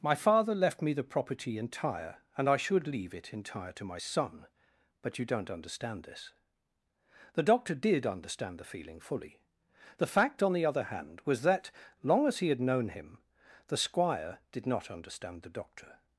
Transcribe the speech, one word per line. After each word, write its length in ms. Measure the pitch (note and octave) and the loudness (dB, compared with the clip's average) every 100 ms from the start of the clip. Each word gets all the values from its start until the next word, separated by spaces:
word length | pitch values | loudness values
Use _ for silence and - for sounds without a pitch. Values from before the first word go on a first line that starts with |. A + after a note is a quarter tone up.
"My 140 | D3+ | 2
father 400 | C#3+ G#3+ A3 A3 | 4 6 6 4
left 260 | G3+ F3+ - | 4 2 4
me 120 | D3+ | 0
the 100 | C#3+ | 0
property 560 | C3 D3 - C3 C3 A2 | 0 -2 -2 -4 -4 -4
entire, 580 | A#2+ - D3 F2 E2 - _ | -6 -2 -2 -2 -8 -12 _
and 140 | - C#3 | 0 2
I 80 | C#3 | 2
should 300 | - F#3+ D3+ | 4 2 2
leave 260 | C3 F2+ | -4 -6
it 200 | F2 - | -10 -10
entire 380 | G#2+ G2+ G#2+ F2+ | -10 -8 -10 -10
to 120 | - | -10
my 140 | G2 F2 | -10 -8
son; 480 | - - B2+ - - _ _ _ _ _ | -2 -2 -2 -6 -20 _ _ _ _ _
but 160 | B2 - | -10 -6
you 80 | A#2+ | -2
don't 240 | A#2+ F#2+ | -2 -2
understand 540 | F2 E2 - A#2 G2+ | -8 -10 -8 -8 -8
this." 280 | D#2+ - - _ _ _ _ _ _ _ _ - - | -12 -16 -18 _ _ _ _ _ _ _ _ -20 -4
The 80 | - | 0
doctor 340 | D#3+ A#3 - D3 | 6 4 4 0
did 300 | G#3+ D#3+ A#2 | 4 4 2
understand 540 | F#2 G2+ - G2+ E2+ | -4 -8 -8 -8 -8
the 100 | E2+ | -12
feeling 320 | F#2 D#2 E2 | -12 -12 -16
fully. 400 | - C3+ - - _ _ _ _ - - | -6 -6 -6 -20 _ _ _ _ -20 -4
The 120 | E3+ | 2
fact, 320 | G3 C4 - | 4 4 2
on 120 | G3 | 2
the 100 | F3+ | 4
other 200 | D#3+ C#3 | 2 0
hand, 380 | G#2+ G2 D2+ E2+ - | -4 -6 -10 -8 -2
was 160 | B2 | 2
that, 280 | D3+ F#3 - - - _ | 4 2 -2 -20 -20 _
long 240 | C3 G3+ D4 | 4 4 4
as 100 | - | 2
he 100 | F3 | 0
had 140 | B2+ | 2
known 280 | B2+ C3 A2 | 2 2 0
him, 320 | F#2+ D#2 - _ _ - - _ | -6 -14 -20 _ _ -20 -20 _
the 100 | C#3+ | -2
squire 640 | - - F3 G2+ D#2+ F#2 _ | 0 2 2 0 -6 -12 _
did 140 | B2+ B2+ | -6 -2
not 240 | A#2+ - | -2 -2
understand 520 | F2+ D#2+ - F2+ F2 | -12 -12 -12 -12 -12
the 80 | F2 | -12
doctor. 500 | F#2+ - - - - _ | -12 -12 -18 -20 -20 _